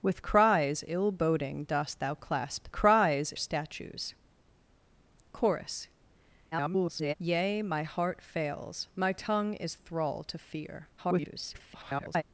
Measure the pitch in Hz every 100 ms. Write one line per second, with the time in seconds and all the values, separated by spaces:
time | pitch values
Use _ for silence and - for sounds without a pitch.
0 | 196 185 - 208 220 185 143 151 - 175
1 | 202 185 160 160 135 143 147 147 147 -
2 | 135 151 - 143 120 - - - 208 220
3 | 185 139 151 - - 151 151 - - -
4 | - - _ _ _ _ _ _ _ _
5 | _ - _ - 220 - - - - _
6 | _ _ _ _ _ 165 147 185 175 -
7 | 147 151 170 170 196 208 208 156 156 -
8 | 175 - - 170 147 - - 175 - -
9 | 190 190 - 214 208 214 160 - - 165
10 | 151 - 151 165 - 156 151 - 151 -
11 | 180 175 147 180 - - - - - 139
12 | - 170 -